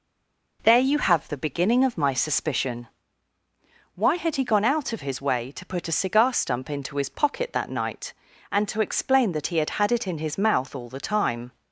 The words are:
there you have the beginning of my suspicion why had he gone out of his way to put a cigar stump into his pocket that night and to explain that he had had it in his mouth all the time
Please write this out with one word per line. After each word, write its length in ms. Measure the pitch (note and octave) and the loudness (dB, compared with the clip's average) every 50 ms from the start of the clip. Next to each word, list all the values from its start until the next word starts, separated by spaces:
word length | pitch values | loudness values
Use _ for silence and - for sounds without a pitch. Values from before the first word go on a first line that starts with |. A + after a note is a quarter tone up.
| _ _ _ _ _ _ _ _ _ _ _ _ | _ _ _ _ _ _ _ _ _ _ _ _
there 160 | - A3 A#3 B3 | 4 4 4 6
you 200 | C4 C4+ C#4+ C#4+ | 4 2 0 0
have 320 | - - F3+ D#3+ - - | 4 2 2 2 2 -4
the 160 | D3 C#3 - | -6 -4 -4
beginning 400 | D3+ - - F3 G#3 A#3+ B3+ C4 | -4 0 0 2 2 4 4 2
of 140 | C4 - - | 2 2 0
my 160 | D3 C#3 C3 | 0 0 0
suspicion 760 | - - D#3 - - _ D#3 C3 - - C3+ A#2 A#2+ A#2 - _ _ _ _ _ _ _ _ _ _ _ _ _ _ _ _ _ _ _ _ _ | 0 -2 -2 -4 -2 _ -2 -2 -2 -2 -2 -4 -6 -8 -14 _ _ _ _ _ _ _ _ _ _ _ _ _ _ _ _ _ _ _ _ _
why 220 | F3 G3+ A#3 E4 | 0 2 2 2
had 180 | F4 - - - | 2 0 -2 0
he 160 | - B3+ - | 0 0 2
gone 140 | A3+ G3+ G3+ | 2 4 4
out 280 | A#3 D4 D#4+ C4 - | 2 0 0 -2 -4
of 100 | A3+ - | -6 -4
his 200 | C#3 C#3+ C3 - | -4 -4 -4 -2
way 300 | C#3 C#3 B2+ A#2+ A#2+ C3 | 0 0 0 0 -2 -6
to 140 | - - - | -10 -12 -10
put 220 | _ F#3 F3 - - | _ -6 -4 -4 -4
a 100 | D#3 - | -4 -2
cigar 360 | - F#3 - G#3+ A#3 C4 B3 | -4 2 4 4 4 4 2
stump 340 | - - - B2 B2+ C3+ - | -2 -2 0 -2 -2 -2 -4
into 280 | D3 C#3+ C3+ - C#3 | -4 -4 -4 -4 -2
his 140 | C#3+ C#3 - | -2 -4 -4
pocket 420 | _ - - C#4 - - C3 - | _ 0 0 0 2 -2 -4 -2
that 180 | - B2 - - | -2 -4 -4 -2
night 420 | C3 B2 A2+ A2+ - _ - - - _ _ _ _ - - - | -4 -2 -2 -4 -6 _ -12 -14 -14 _ _ _ _ -20 -12 -2
and 180 | - G3+ G#3+ - | -2 -2 -2 0
to 120 | - G#3+ | 0 -2
explain 520 | G#3+ - - - - - C4 C4 B3+ G3+ | -2 0 -2 -6 0 2 4 4 4 2
that 160 | D#3+ D#3 - - | 0 -2 -4 0
he 100 | F3 D#3+ | 0 0
had 200 | D3+ - - - | 0 0 0 0
had 140 | G#3 G#3 | 2 2
it 160 | A#3+ A3 - G3 | 2 0 0 -4
in 100 | E3+ D3 | -4 -2
his 180 | D#3 D#3 - | -4 -4 -2
mouth 380 | - G3+ A3 F3+ C3 C3 - - | 0 0 2 2 0 -2 -4 -8
all 140 | C3+ A#2+ A#2+ | -8 -8 -8
the 120 | B2 C#3 | -8 -10
time 520 | - - G#3 G#3+ F#3 C3+ A#2 A#2+ A#2+ B2 _ _ _ _ | -6 -2 -2 0 0 0 -2 -4 -8 -12 _ _ _ _